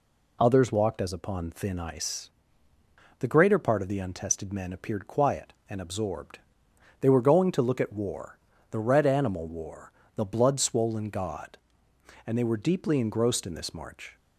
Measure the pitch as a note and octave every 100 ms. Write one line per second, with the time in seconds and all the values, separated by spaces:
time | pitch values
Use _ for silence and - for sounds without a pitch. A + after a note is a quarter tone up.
0 | _ _ _ - A#2+ C3 B2+ G#2+ G#2+ -
1 | F#2+ F2+ - F#2+ E2+ - G#2 F2+ E2 D#2
2 | - - - _ _ _ _ _ _ _
3 | _ _ B2 D3+ G3 G3 - G#2+ F#2+ G2
4 | F#2 F2+ F#2 - G2 G2 F2+ F2+ - G#2
5 | - - C#3+ E2+ - _ _ G2+ F2 G#2
6 | G#2+ D#2+ C2+ - _ _ _ _ - _
7 | C3+ C3 B2 E3+ F#3 E3+ A#2+ B2+ C3 G#2
8 | G2 D2+ - - _ _ _ A2+ A2 C#3+
9 | C#3+ C#3 C3 F2+ E2 E2 D#2 - - _
10 | _ - G2+ A2 B2+ C#3 - A#2+ A2+ A2
11 | G#2+ G2+ F2+ D2 - - _ _ _ _
12 | - - - A#2 A#2+ A2 D#3+ F#3 - D3
13 | A2 A2 A#2+ B2 G2+ D2+ - E2+ D2+ -
14 | - _ _